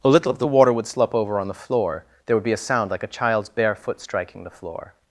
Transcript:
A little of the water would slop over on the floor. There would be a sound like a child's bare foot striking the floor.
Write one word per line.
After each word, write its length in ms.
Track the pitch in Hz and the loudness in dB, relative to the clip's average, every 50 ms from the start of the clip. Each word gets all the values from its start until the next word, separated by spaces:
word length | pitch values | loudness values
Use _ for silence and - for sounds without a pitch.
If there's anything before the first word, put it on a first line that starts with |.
| - | 6
A 60 | 135 | 6
little 220 | 139 165 - 131 | 6 6 4 2
of 80 | 117 - | -2 -2
the 80 | 160 | -2
water 260 | 151 135 135 131 127 120 | 2 6 6 6 6 6
would 140 | 117 110 | 0 -4
slop 260 | - - 131 120 - - | -6 -2 -2 -2 0 0
over 260 | 117 107 101 104 101 | -2 -2 -2 -4 -4
on 80 | 98 | -4
the 60 | 98 95 | -6 -10
floor. 520 | - - - 127 120 104 85 78 80 - _ _ _ _ | -12 -8 -4 -2 0 0 -2 -4 -6 -12 _ _ _ _
There 100 | - 117 | -2 -2
would 80 | 110 101 | 0 0
be 100 | 117 110 | 0 -4
a 40 | |
sound 320 | 101 - - 131 120 107 95 | -4 -2 -2 -2 -2 0 -2
like 140 | 95 90 - | -4 -8 -8
a 40 | |
child's 420 | - - - 123 117 113 107 104 - | -12 -8 -4 -2 0 0 -2 -4 -4
bare 260 | _ - 113 107 104 | _ 0 0 0 0
foot 260 | - - - - - | -2 -6 -8 -8 -8
striking 420 | - - - 95 90 - _ 95 90 | -10 -6 -6 -6 -6 -6 _ -16 -18
the 60 | 90 | -16
floor. 460 | - - 95 85 82 78 - - _ _ _ _ | -16 -14 -14 -12 -12 -12 -14 -16 _ _ _ _